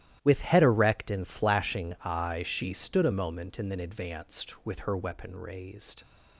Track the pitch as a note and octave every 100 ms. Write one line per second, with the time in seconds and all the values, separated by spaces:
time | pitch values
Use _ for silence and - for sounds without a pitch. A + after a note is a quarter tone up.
0 | _ - D3 C#3 - F3+ D3 A2 G#2+ A2
1 | - G2 F2+ - G#2+ G#2 - G#2 E2+ F2
2 | F2+ E2+ E2+ E2 F2 - F#2 F#2 - F#3+
3 | D#3+ G2 F2 E2+ F#2 - G2+ F#2+ F2 G2
4 | F2+ D#2+ - - - - - F#2 - F#2+
5 | F2+ - F#2+ F#2 F2 F#2 F#2 G2+ - -
6 | - _ _